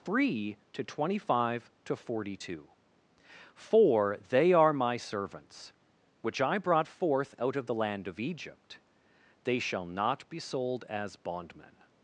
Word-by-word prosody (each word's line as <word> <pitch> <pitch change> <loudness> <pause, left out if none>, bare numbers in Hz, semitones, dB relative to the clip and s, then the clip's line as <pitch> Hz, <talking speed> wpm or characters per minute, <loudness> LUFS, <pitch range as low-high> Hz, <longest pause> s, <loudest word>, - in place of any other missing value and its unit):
Three 110 - 0 0.2
to - - -5
twenty 155 +4 -1
five 120 -2 0
to - - -3
forty 105 -5 -7
two 75 -3 -10 0.8
For 105 - +5
they 160 +8 +6
are 155 -2 +8
my 120 -3 +1
servants, 100 -4 -9 0.5
which - - -2
I 200 - +3
brought 170 -5 +3
forth 140 -6 -1
out 135 - -1
of 140 -3 -4
the 120 - -2
land 105 -4 -3
of - - -11
Egypt: 135 +4 -8 0.7
they 125 0 +1
shall 95 - -2
not 100 +10 -2
be 165 - -9
sold 125 -6 -4
as 105 -3 -6
bondmen. 85 -1 -11
120 Hz, 145 wpm, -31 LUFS, 105-155 Hz, 0.8 s, are